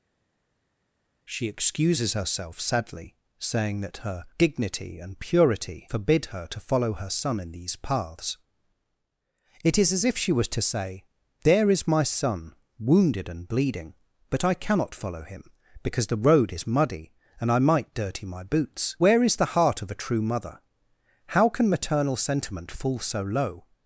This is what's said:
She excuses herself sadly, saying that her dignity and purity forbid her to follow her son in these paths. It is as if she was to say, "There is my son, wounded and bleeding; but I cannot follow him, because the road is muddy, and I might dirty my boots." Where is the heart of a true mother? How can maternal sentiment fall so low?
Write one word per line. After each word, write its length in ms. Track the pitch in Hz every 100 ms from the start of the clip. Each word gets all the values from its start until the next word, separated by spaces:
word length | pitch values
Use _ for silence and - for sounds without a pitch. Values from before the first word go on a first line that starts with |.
| _ _ _ _ _ _ _ _ _ _ _ _ -
She 160 | - 113
excuses 680 | - - - 160 147 117
herself 440 | 110 95 - 85 -
sadly, 560 | - 120 110 92 - _ _ _
saying 440 | - 117 107 101
that 160 | 101 -
her 260 | 107 90 - -
dignity 600 | 165 - 101 - 90 87
and 220 | 90 98
purity 680 | - 175 156 101 - 80 -
forbid 360 | 113 98 160 -
her 160 | 95 82
to 100 | 104
follow 360 | - 127 117
her 160 | 98 98
son 280 | - 143 110
in 140 | 87
these 240 | 87 87
paths. 600 | - - 135 82 82 - - _ _ _ _ _ _ _ _ _ _ _ _
It 160 | 165 180
is 140 | 196
as 140 | 185
if 120 | 233 -
she 140 | -
was 160 | 131 -
to 140 | -
say, 420 | - 113 95 95 _ _ _ _
"There 280 | 151 190 208
is 160 | 190
my 200 | - 156
son, 500 | 143 - 135 95 80 _ _ -
wounded 480 | 110 180 180 107 90
and 220 | 85 87
bleeding; 460 | 113 139 95 80 - _ _ _
but 140 | 135
I 100 | 180
cannot 400 | 180 - 202 120
follow 280 | - 98 82
him, 280 | 80 98 - _ _ -
because 240 | - - 113
the 80 |
road 380 | 110 123 160 107
is 120 | 87
muddy, 460 | - 127 147 85 80 _ _ -
and 100 | 117
I 80 | 120
might 340 | 139 160 -
dirty 320 | - 101 -
my 200 | 95 90
boots." 500 | 92 156 139 - - -
Where 240 | 180 233
is 140 | 240
the 180 | - 175 175
heart 260 | 160 -
of 80 | 95
a 40 |
true 260 | - - 113
mother? 400 | 110 120 - - _ _ _ _ _ _ -
How 140 | 185 226
can 200 | - 226
maternal 460 | 175 - 147 143
sentiment 560 | 127 - 139 - 95 85
fall 280 | - 131 127
so 220 | - 110
low? 440 | 98 120 123 85 _ _